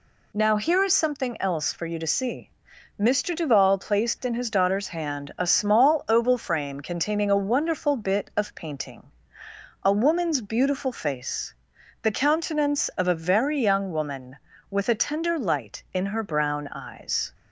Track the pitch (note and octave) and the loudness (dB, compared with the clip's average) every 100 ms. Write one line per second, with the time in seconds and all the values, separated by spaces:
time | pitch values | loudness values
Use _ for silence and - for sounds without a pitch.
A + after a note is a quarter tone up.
0 | _ _ _ G#3 G#3+ G#3+ D4+ F4+ G4 - | _ _ _ 0 2 2 2 2 2 0
1 | D4+ D4 B3 A3+ F#3+ E3 - - E3 E3 | 0 -2 -4 -2 -2 0 -2 -4 -4 -4
2 | D#3+ - B3+ C3+ - _ _ - - - | -2 -2 -4 -6 -12 _ _ -20 -20 0
3 | G#3+ C4+ - E4 D#4+ G#3+ F#3+ G3 - G3+ | 2 2 -2 -2 4 6 6 4 2 0
4 | A3+ - B3 A#3 A#3+ G3+ F3+ G3 G3+ E3 | 0 -2 -2 -2 0 0 2 0 -4 -6
5 | D3+ C#3+ C#3+ - F3 - G#3 G#3+ C4+ D#4 | -4 -4 -8 -4 0 0 4 6 6 4
6 | - A3+ A#3 B3 - D#3 C#3+ C#3 - F3 | 2 2 4 0 0 -2 -2 -8 -6 -4
7 | F#3 G#3 G3+ G3+ G3 B3+ D#4+ D#4 D4 C4+ | -2 0 2 2 2 0 0 0 0 0
8 | G3+ G3 - - G#3 - D#3+ C#3+ - G#2 | 0 -2 0 -4 -4 -8 -8 -8 -10 -12
9 | - _ _ - - - - _ G3 G3+ | -20 _ _ -20 -18 -18 -20 _ 2 4
10 | B3+ E4+ F4 C#4+ G#3 A3+ C4+ C#4 C4 - | 4 4 0 -2 -2 0 2 0 -4 -2
11 | D3+ B2+ - - - _ _ _ - _ | -4 -4 -8 -8 -10 _ _ _ -20 _
12 | A3 G#3 C#4+ D#4+ - D4+ - - - - | -4 0 2 0 0 0 2 0 -2 0
13 | F3+ E3 E3 G3+ C#4 D4+ A3 G3 G3 D#3+ | 0 0 2 2 2 2 2 2 0 -2
14 | D3 C3+ B2+ C3 _ - _ G3 G3 A3 | -2 -6 -10 -18 _ -20 _ -2 0 -2
15 | - D4+ E4+ E4+ G3+ D3 A2 - _ F#3 | -2 -2 -2 0 0 -2 -2 -16 _ -4
16 | G3 G#3+ G#3+ D3+ D3 D3 D3 - B2+ - | -2 -4 -2 0 0 -2 -6 -10 -12 -14
17 | - - - _ _ | -6 -6 -6 _ _